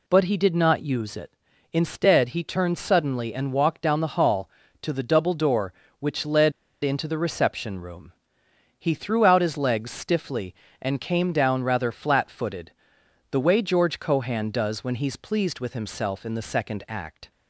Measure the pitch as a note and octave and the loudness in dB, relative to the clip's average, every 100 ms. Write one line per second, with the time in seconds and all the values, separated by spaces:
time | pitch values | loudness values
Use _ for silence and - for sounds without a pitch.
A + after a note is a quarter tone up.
0 | _ F#3 F#3 G3+ F#3+ E3+ E3 D3+ C#3+ B2+ | _ 4 4 2 2 4 4 2 0 -2
1 | G#2 G#2 D#2 _ _ _ _ E3 E3+ - | -2 -8 -14 _ _ _ _ -2 -2 2
2 | G3 D#3+ A#2+ E3+ E3 F#3 F3+ F3 - F3+ | 6 6 4 -2 -4 -2 -2 -2 2 2
3 | D3 B2+ A#2 C3 C#3 C3 D3+ - D#3+ D3+ | 2 -4 -4 -4 -4 0 0 0 -2 0
4 | D#3+ - C#3+ G2+ F#2+ _ _ _ - C3+ | -2 2 2 2 -4 _ _ _ -6 -4
5 | A#2+ D#3 E3 E3 D3+ A#2+ F#2+ _ _ _ | 2 2 2 0 2 2 -2 _ _ _
6 | D3 - D3+ D3+ D#3 - _ _ C#3+ C#3 | -6 -4 0 4 4 2 _ _ -2 -2
7 | D3+ D#3 E3 - B2+ - A2 F#2+ F2 F2 | -4 -4 -4 0 0 0 -8 -8 -10 -14
8 | F2 _ _ _ _ _ _ _ E3+ D#3 | -18 _ _ _ _ _ _ _ -4 -4
9 | - A3+ G#3 F3+ E3+ D3 C3+ A2+ A2 - | -2 4 6 6 4 0 0 0 -4 -12
10 | - E3+ - B2+ F#2 - _ _ C3 C#3 | -2 -2 0 -6 -6 -12 _ _ -4 -4
11 | - F3 F3+ D3+ C3 C3 B2 B2+ A#2+ - | -2 0 0 2 2 0 0 0 -2 -4
12 | D3 C#3 - - A2 F#2 E2+ _ _ _ | 0 0 0 -6 -6 -6 -14 _ _ _
13 | _ _ _ C3+ C#3+ G#3 G3+ F3+ F3 - | _ _ _ 0 2 2 2 0 0 -2
14 | - C#3 B2 A#2 G#2+ A#2+ G#2+ A2 B2+ A#2 | -2 -2 0 -4 -2 -2 -4 -4 -6 -4
15 | C#3 - - G#3+ F#3 - B2 B2 G#2+ - | -4 -6 -6 -2 -2 -4 -8 -6 -8 -4
16 | G#2+ F#2+ A2+ A2+ - B2 - G#2 - A2 | -4 -4 -6 -6 -4 -4 -4 -8 -6 -10
17 | D#2+ _ - _ | -10 _ -20 _